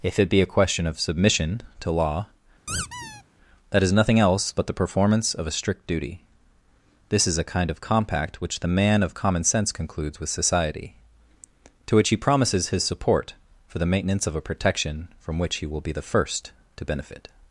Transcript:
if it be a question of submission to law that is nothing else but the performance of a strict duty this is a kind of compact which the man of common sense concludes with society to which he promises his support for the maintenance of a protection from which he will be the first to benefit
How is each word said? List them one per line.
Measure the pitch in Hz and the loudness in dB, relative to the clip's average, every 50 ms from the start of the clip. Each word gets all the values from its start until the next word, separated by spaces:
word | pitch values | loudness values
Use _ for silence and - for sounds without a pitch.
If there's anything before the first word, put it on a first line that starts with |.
| - | -4
if | 98 - | -2 2
it | - 101 85 | 2 2 4
be | 104 98 | 6 4
a | 92 - - | 4 4 4
question | 101 98 92 - - 85 | 2 2 2 2 -2 -2
of | 80 80 - | -2 -2 -4
submission | - - 80 82 92 107 - - 82 78 98 120 - - - - | -6 -4 0 2 2 2 4 2 -2 -2 -4 -6 -8 -14 -18 -8
to | - 87 | -4 -2
law | 82 82 80 78 76 87 107 _ _ _ _ _ _ _ _ - 1077 1077 1077 1077 960 988 960 880 855 831 807 _ _ _ _ _ _ _ _ _ | 0 0 0 0 0 -4 -6 _ _ _ _ _ _ _ _ -8 -8 -8 -8 -8 -12 -14 -14 -14 -16 -18 -20 _ _ _ _ _ _ _ _ _
that | - 101 95 | 2 2 2
is | 92 | 4
nothing | 95 107 107 - 113 113 | 4 4 4 4 4 4
else | 107 92 92 101 - - | 6 4 4 2 -2 -2
but | - - 85 | -2 -4 -4
the | - 87 | -2 -2
performance | - 92 - - 95 98 104 107 110 110 - - | -2 -2 -2 0 2 2 4 2 2 0 -2 -4
of | 85 82 | -4 -6
a | 78 | -6
strict | - - - - 92 - _ | -6 -4 -4 -4 -4 -4 _
duty | - 87 78 71 - 90 - _ _ _ _ _ _ _ _ _ _ _ _ _ _ _ _ _ _ | -4 -4 -2 -2 -6 -10 -14 _ _ _ _ _ _ _ _ _ _ _ _ _ _ _ _ _ _
this | 107 104 - 95 | 0 2 2 2
is | 82 82 | 0 -2
a | 80 - | -2 -2
kind | - 90 90 78 | 0 0 0 0
of | 80 - | -2 -6
compact | - - 110 110 107 - - 80 78 - - - | -2 0 0 0 2 0 -2 -2 -2 -4 -6 -8
which | 90 82 - - | -8 -8 -6 -4
the | - 87 | -2 0
man | 90 92 101 104 107 104 | 2 4 4 4 4 4
of | 98 85 - | 2 0 -2
common | - - 98 90 85 82 | -2 0 0 0 2 0
sense | - - 113 101 - | 0 0 0 -2 -2
concludes | - - 82 - - - 76 76 76 - | -4 -6 -8 -6 -4 -6 -6 -6 -6 -6
with | 78 - | -8 -6
society | - - 78 - 92 87 82 78 - - - - - - - _ _ _ _ _ _ _ - _ _ _ _ - _ _ _ | -4 -2 0 2 2 2 0 0 -4 -6 -12 -14 -18 -20 -20 _ _ _ _ _ _ _ -20 _ _ _ _ -20 _ _ _
to | - - | 4 4
which | 107 107 - | 4 6 4
he | 110 | 0
promises | 104 - 139 143 139 127 - - 92 87 - | 2 2 2 4 4 2 2 2 0 0 0
his | - 90 - | -2 -2 -2
support | - - - - - 107 71 - - - - _ _ - - _ _ | -2 -4 -2 2 2 2 2 0 -4 -18 -20 _ _ -20 -20 _ _
for | - 82 | -4 -2
the | 85 | 0
maintenance | 87 92 98 92 92 98 95 - | 2 2 2 0 0 -2 -2 -2
of | - 76 | -2 -4
a | 78 | -4
protection | - - 87 - - 98 90 - - 80 76 78 82 - - - | -6 -6 -8 0 0 0 0 0 -4 -4 -6 -8 -10 -14 -18 -14
from | - - 80 85 | -8 -6 -2 -2
which | 87 82 - - | -2 -2 -2 -6
he | - 76 | -6 -6
will | 76 76 | -6 -6
be | 71 80 | -6 -4
the | 73 73 | -6 -6
first | - - - 110 78 - - - - - - _ _ _ _ | -6 0 0 0 0 0 -4 -10 -10 -12 -20 _ _ _ _
to | - - | -10 -6
benefit | - 76 69 67 - - - _ - _ - - _ | -4 -4 -4 -6 -10 -18 -20 _ -20 _ -20 -20 _